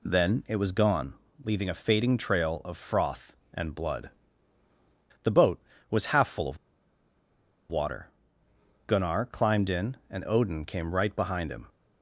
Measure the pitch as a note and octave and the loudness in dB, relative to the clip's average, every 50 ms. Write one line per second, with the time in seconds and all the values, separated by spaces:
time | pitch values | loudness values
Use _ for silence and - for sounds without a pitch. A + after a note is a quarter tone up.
0 | _ F2+ F2 F2+ F2 F2+ G#2+ C3 - - A2 G2+ G2+ F#2+ F#2 G#2+ G#2 G#2+ F#2+ D#2 | _ 2 2 2 4 4 0 -2 -2 -4 -2 0 0 0 2 2 2 2 2 0
1 | C2+ C2+ - - _ _ _ - B2+ A2 G#2+ F#2 G2+ F#2 F2 - - - A2 G#2+ | -4 -8 -12 -18 _ _ _ -10 -4 -4 -2 -2 -2 -4 -4 -4 2 2 4 4
2 | A#2 B2 B2+ A2+ - - G#2 F2 E2 D#2+ E2 - - F2+ F2 - - - A2 G2+ | 4 2 0 0 0 0 2 2 2 0 -2 -4 -8 -10 -10 -10 -6 0 0 0
3 | E2+ C#2+ - - - - _ _ _ _ - - E2+ D#2+ C#2+ D#2+ D#2+ D#2 C#2 A#1 | 0 0 -4 -8 -14 -20 _ _ _ _ -8 -6 -6 -6 -6 -6 -4 -4 -4 -6
4 | - - _ _ _ _ _ _ _ _ _ _ _ _ _ _ _ _ _ _ | -8 -14 _ _ _ _ _ _ _ _ _ _ _ _ _ _ _ _ _ _
5 | _ _ _ _ _ A#2 G#2 E3+ E3 G2+ E2 - _ _ - - _ _ A2 A2 | _ _ _ _ _ 4 6 6 6 6 2 -4 _ _ -20 -20 _ _ 0 0
6 | - - - D3 B2 - - - D#2+ C2+ C2+ - _ _ _ _ _ _ _ _ | 0 2 2 2 2 2 0 -6 -6 -6 -6 -10 _ _ _ _ _ _ _ _
7 | _ _ _ _ _ _ _ _ _ _ _ _ _ - E2 D#2 D2 C#2+ B1+ G1+ | _ _ _ _ _ _ _ _ _ _ _ _ _ -4 -2 -2 -2 -2 -6 -8
8 | G1+ - _ _ _ _ _ _ _ _ _ _ _ _ _ _ _ - G#2+ G2 | -12 -20 _ _ _ _ _ _ _ _ _ _ _ _ _ _ _ 0 0 2
9 | F#2 E2+ D#2+ G2 B2 - - - A#2+ G#2+ G#2+ G#2 G2+ F#2 F#2 F2 G2 A#2+ C3+ - | 2 0 -2 -2 -4 -4 -2 0 2 4 4 2 2 0 0 -2 -2 -4 -6 -10
10 | _ _ - F#2+ - - G#2+ A#2 B2 F#2+ E2 D#2 D2+ - - F2+ E2 E2 F2 F#2 | _ _ -10 -8 -4 0 2 2 2 2 -2 -6 -6 -6 -6 -4 -4 -2 0 0
11 | G2+ G#2 - - F#2+ G2 F#2+ F2+ E2+ D2 C2 A1 - - _ _ _ _ _ _ | 0 0 0 -2 -2 -2 -2 -4 -4 -6 -8 -10 -12 -18 _ _ _ _ _ _